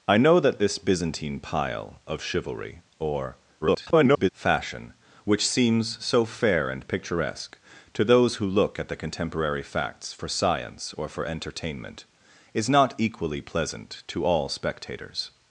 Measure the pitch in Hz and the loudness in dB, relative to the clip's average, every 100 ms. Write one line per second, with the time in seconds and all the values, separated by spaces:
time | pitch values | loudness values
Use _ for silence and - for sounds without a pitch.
0 | - 104 147 175 143 - 101 - - 90 | 4 6 8 6 4 2 0 0 0 2
1 | 82 - 76 69 - 78 69 55 52 - | 0 -4 -6 -8 -4 -4 -2 -4 -10 -16
2 | - 78 - 87 69 55 53 82 _ _ | -8 -8 -2 -4 -4 -8 -10 -14 _ _
3 | 78 73 65 - _ _ 80 87 - 160 | -4 -2 -6 -10 _ _ 2 2 4 4
4 | 131 143 95 - 95 76 - 60 58 _ | 6 4 2 0 2 2 0 -12 -16 _
5 | _ - - 104 - - 120 113 113 - | _ -10 0 0 2 2 4 4 0 -6
6 | - 123 113 - 113 85 65 67 - 98 | 0 0 0 0 2 2 0 -6 -6 -6
7 | - 85 69 - - - _ - - - | -2 -2 -2 -6 -16 -18 _ -20 -12 -2
8 | 107 123 120 - 101 98 82 - 76 71 | 6 6 6 2 0 2 2 0 -8 -6
9 | 80 - 80 80 78 71 69 - 64 - | -8 -6 -4 -2 -2 -2 -4 -6 -6 -8
10 | - - 82 - 95 73 57 - - - | -16 -12 -8 -2 0 0 -6 -12 -14 -10
11 | 76 - 78 82 - - 82 69 50 - | -8 -6 -6 -6 -8 -8 -8 -8 -12 -16
12 | - _ _ _ _ 117 110 143 131 - | -20 _ _ _ _ -4 2 4 2 2
13 | 113 - 82 73 - 85 78 62 - - | -2 0 -4 -4 -4 -2 -2 -6 -14 -18
14 | - 90 76 82 69 - 80 - - - | -10 -2 0 0 0 -4 -6 -6 -12 -12
15 | - - - _ _ | -10 -10 -12 _ _